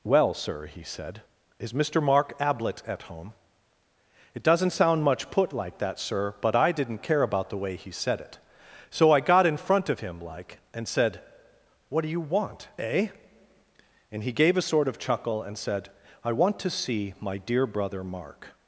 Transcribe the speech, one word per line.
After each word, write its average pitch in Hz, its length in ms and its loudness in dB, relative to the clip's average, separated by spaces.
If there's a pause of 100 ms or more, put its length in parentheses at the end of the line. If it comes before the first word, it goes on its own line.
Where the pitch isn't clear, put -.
"Well, 123 300 4
sir, 78 320 -6
he 78 160 -14
said, 85 400 -10 (380)
'Is 113 160 -8
Mister 151 260 0
Mark 143 400 4
Ablett 117 460 -2
at 101 160 -6
home?' 87 320 -14 (960)
It - 80 -8
doesn't 175 300 4
sound 165 320 4
much 139 260 2
put 190 240 2
like 95 240 -6
that, 95 220 -4
sir, 101 420 -2
but 113 140 2
I 147 160 6
didn't 123 320 -4
care 151 180 2
about 104 300 0
the 104 60 -6
way 95 180 -4
he 90 160 -12
said 110 280 -2
it. - 200 -16 (500)
So 160 220 6
I 143 80 8
got 180 260 6
in 156 120 2
front 190 320 0
of 127 120 -2
him 87 220 -8
like, 85 400 -14 (120)
and 113 140 -6
said, 113 340 0 (680)
'What 156 140 -2
do 156 60 -6
you 170 120 -2
want, 156 480 -4 (100)
eh?' 143 300 0 (1000)
and 110 140 -6
he 123 80 -2
gave 156 260 4
a 175 60 0
sort 151 240 2
of 127 120 -4
chuckle 113 440 -2
and 104 160 -10
said, 101 300 -4 (340)
'I 120 100 -2
want 180 280 2
to 180 100 -2
see 104 480 -4
my 98 180 -4
dear 120 300 0
brother 98 380 -4
Mark. 90 500 -12 (120)